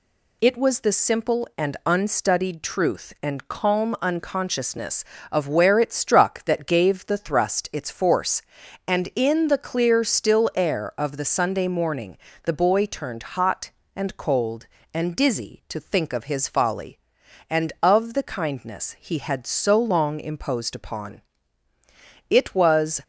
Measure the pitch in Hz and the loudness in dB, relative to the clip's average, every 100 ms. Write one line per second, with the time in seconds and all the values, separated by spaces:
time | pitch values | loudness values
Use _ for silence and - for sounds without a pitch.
0 | _ _ _ _ 240 247 269 247 214 - | _ _ _ _ 2 4 0 2 -2 -2
1 | - 226 226 240 233 - 147 - - 175 | 0 -2 0 -2 -4 -4 -4 -2 0 2
2 | 208 - - 180 185 165 - - 160 95 | 0 0 0 2 0 -6 -8 0 0 0
3 | - - 147 139 _ - 208 208 226 226 | -12 -8 -6 -6 _ -2 0 2 0 -2
4 | 180 175 - 190 185 - 127 120 98 - | -2 -4 -4 -4 -4 -4 -6 -8 -8 -8
5 | - - - 151 143 156 180 214 226 - | -12 -18 -4 -4 0 4 6 4 2 -2
6 | - 214 107 - - 151 - 170 180 190 | 4 6 6 2 -2 -2 2 4 4 0
7 | - 202 - 135 107 - - 151 - - | -4 -6 0 0 2 -4 -6 -8 -8 -2
8 | 185 104 - - _ - - - - 180 | 2 2 0 -6 _ -20 -20 -14 -2 -2
9 | 175 - 262 311 320 277 - 247 240 226 | -2 0 2 2 2 0 0 0 4 2
10 | 220 - 214 220 226 - 175 120 104 - | 2 0 2 2 2 2 0 0 -4 -4
11 | 147 139 143 - 180 190 185 175 165 143 | -4 -4 -4 -2 0 0 -2 0 -2 -4
12 | 98 - - - - 147 175 190 202 - | -8 -14 -20 -8 -6 0 2 4 0 -4
13 | 135 117 - - 185 - - _ _ - | -8 -8 -8 -2 0 0 -8 _ _ -6
14 | 196 - - 131 113 113 - _ _ 160 | -6 -6 0 0 0 -6 -16 _ _ -4
15 | 175 170 277 170 101 - _ 156 - 190 | -4 2 0 0 -8 -16 _ -12 -2 -2
16 | 160 120 131 139 - 143 117 101 71 - | 0 -4 -4 -4 -2 0 0 -2 -10 -16
17 | _ _ _ - _ 160 160 - 175 214 | _ _ _ -20 _ -2 -2 2 4 4
18 | 233 254 269 - 156 135 117 101 - - | 2 -4 -4 -6 -4 -4 -8 -12 -12 -14
19 | - 156 - 135 - - - 214 233 175 | -6 -6 -2 -4 -4 -4 2 2 2 2
20 | 151 151 - 151 - 123 117 117 - 107 | 0 -2 -8 -8 -4 -4 -4 -10 -8 -8
21 | 101 98 _ _ _ _ _ _ _ _ | -8 -14 _ _ _ _ _ _ _ _
22 | - - _ 233 - 190 170 156 156 - | -20 -20 _ 2 2 2 4 4 2 -4